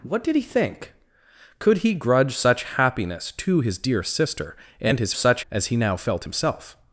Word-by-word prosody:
What - - -3
did 320 -1 0
he 300 - +4
think? 275 - -3 0.7
Could 215 -2 +4
he 225 +1 +2
grudge 130 -5 +2
such 125 -1 +3
happiness 110 -10 -1
to 180 -4 +1
his 110 -8 -2
dear 120 +1 -1
sister - - -2 0.2
and 135 - +2
his 105 -4 -1
such 125 -1 +3
as 105 -2 -1
he 120 - -2
now 105 -5 +1
felt 90 - -4
himself? - - -4
125 Hz, 180 wpm, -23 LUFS, 110-140 Hz, 0.7 s, he